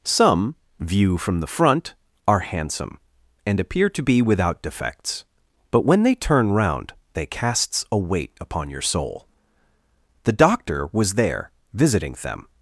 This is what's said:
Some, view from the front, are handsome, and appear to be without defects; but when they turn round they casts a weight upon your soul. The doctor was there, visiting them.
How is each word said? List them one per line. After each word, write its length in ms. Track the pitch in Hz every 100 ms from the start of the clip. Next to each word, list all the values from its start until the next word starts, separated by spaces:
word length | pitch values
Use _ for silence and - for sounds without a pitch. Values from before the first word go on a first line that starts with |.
Some, 520 | - - 220 87 110 - _ _
view 380 | 82 98 98 87
from 220 | - 87
the 80 | 76
front, 460 | - 165 139 - _ _ _ -
are 120 | 104
handsome, 600 | - 85 78 - - - _ _ _ _
and 140 | - 101
appear 300 | 90 180 196
to 140 | -
be 180 | 139 123
without 400 | 113 98 87 85
defects; 640 | 78 - 60 - - - _ _ _ _ _
but 160 | 120
when 180 | - 190
they 120 | 233
turn 360 | 254 - 143 107
round 420 | 104 98 67 50 - _
they 120 | - 76
casts 580 | - 120 120 - - -
a 80 | 107
weight 340 | 87 90 67 _
upon 300 | - 85 71
your 100 | 69
soul. 460 | - 82 65 - _ _ _ _ _ _ _ _ _ _
The 80 | -
doctor 560 | 107 139 240 - 73 73
was 220 | 107 101
there, 360 | 101 104 - - _ _
visiting 420 | 101 151 104 76 64
them. 260 | 62 50 - _